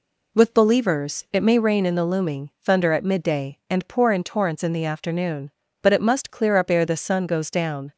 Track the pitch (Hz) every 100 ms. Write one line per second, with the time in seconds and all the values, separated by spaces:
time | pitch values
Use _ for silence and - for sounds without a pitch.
0 | _ _ _ 214 226 233 214 247 220 151
1 | 147 - - 196 202 240 214 208 180 175
2 | 170 190 175 139 143 _ - 190 175 156
3 | 190 190 165 147 139 143 _ 185 - -
4 | 240 190 175 214 185 156 170 165 160 151
5 | - 170 180 151 139 _ _ _ 202 202
6 | 214 269 - - 214 202 - 175 165 160
7 | - 190 175 160 156 180 165 143 139